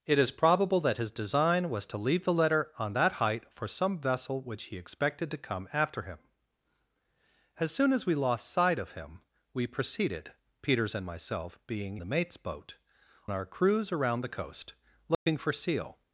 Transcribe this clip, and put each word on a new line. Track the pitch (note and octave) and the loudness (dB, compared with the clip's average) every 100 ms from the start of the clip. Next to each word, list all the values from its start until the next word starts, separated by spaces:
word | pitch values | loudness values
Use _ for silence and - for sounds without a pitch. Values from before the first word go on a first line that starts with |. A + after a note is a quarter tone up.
It | - C#3+ | 4 4
is | C3 | 4
probable | - D#3+ F3+ F#3+ F#3 | 4 4 6 4 4
that | D3+ A2 | 2 0
his | A2 | -2
design | - G#2 C#3 D#3+ F3 F3+ | -2 0 2 4 2 0
was | A2 - | -4 -4
to | G#2+ | -2
leave | A2+ F3 | 0 2
the | F#3 | 2
letter | E3+ D#3+ D#3 D3 - | 2 4 2 0 -4
on | G#2+ | -2
that | G#2+ F3 | 2 2
height | - G#2+ A2 - | 2 0 0 -6
for | - A2 | -10 -8
some | - F#3+ F3+ | -2 -2 0
vessel | C3+ B2+ - C3+ | 0 0 -2 -6
which | C3 G#2+ | -6 -10
he | - F#2 | -8 -10
expected | F2 - C#3+ D3+ D#3+ | -10 -2 -2 0 -6
to | C#3+ | -6
come | - F#2+ F#2 | -6 -6 -4
after | D3 D#3 - | 0 0 -2
him. | F#2 E2 _ _ _ _ _ _ _ _ _ _ _ _ _ - | -8 -14 _ _ _ _ _ _ _ _ _ _ _ _ _ -6
As | D#3+ | -4
soon | - C#4 | 2 2
as | B3+ | 2
we | F#3 | 2
lost | D3+ C3 A#2+ - | 2 2 0 0
sight | - F3+ D#3+ | 2 2 2
of | F#2 | -4
him | F2+ D2 E2 _ _ _ | -8 -12 -16 _ _ _
we | B2+ A#2+ | -4 -2
proceeded | - B2+ - F#3 E2+ - _ _ _ | -2 -2 0 -2 -2 -8 _ _ _
(Peters | - B2 G#2+ | 2 4 2
and | G#2 | -2
myself | F2+ E2+ - G2+ F2 - - | -6 -8 -4 -4 -6 -12 -6
being | G#2+ G2 G2+ | -4 -4 -6
the | F2 | -2
mate's | D3 E3+ - | -2 -2 -6
boat) | - D2 - - _ _ _ _ - | -6 -8 -10 -20 _ _ _ _ -6
our | G2 F#2 | -6 -6
cruise | - F#3 G#3+ G3+ | 2 2 2 0
around | E3 B2+ A#2+ | 0 0 0
the | B2+ - | -4 -6
coast, | C#2+ - - _ _ _ - | -8 -10 -14 _ _ _ -4
looking | D#3+ - D#3 | 0 0 0
for | - | -2
seal. | C#3 - C3 A#2+ - _ | -2 -2 -2 -4 -12 _